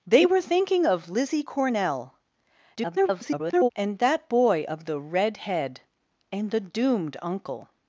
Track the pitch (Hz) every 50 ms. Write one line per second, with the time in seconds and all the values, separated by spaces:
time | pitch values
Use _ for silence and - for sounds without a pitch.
0 | _ 180 214 277 349 349 370 370 - - 339 359 381 381 381 359 339 240 185 170
1 | 160 170 180 226 277 269 - 302 294 - - 277 269 262 240 208 190 165 143 127
2 | 120 131 _ _ _ _ _ _ _ _ _ _ _ _ _ - 233 - 170 381
3 | 392 359 190 180 - - 285 - 156 - - 359 294 240 _ - 202 202 202 190
4 | 240 254 311 320 - _ 233 240 254 233 185 156 151 - 156 156 160 160 156 143
5 | 143 151 170 180 202 220 214 - - 202 190 165 143 131 131 - _ _ _ _
6 | _ _ _ _ _ _ - 202 214 202 220 220 196 175 - 214 247 269 247 208
7 | 165 151 - - - 175 185 196 _ - 131 113 113 _ _ _ _